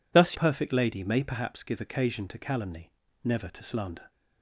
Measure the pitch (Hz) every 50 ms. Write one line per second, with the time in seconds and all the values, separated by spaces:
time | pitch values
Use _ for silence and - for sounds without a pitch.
0 | _ _ _ 170 175 - - - 165 160 139 - 151 - 131 127 123 113 - 98
1 | 92 98 110 127 139 - 131 113 123 - - - - - 117 - 110 _ - 139
2 | 131 120 113 - 101 92 - - - - 135 120 104 92 82 80 82 _ _ _
3 | _ _ _ _ - 120 120 110 - 92 - - - - - 117 101 90 85 -
4 | - - _ _ _ _ _ _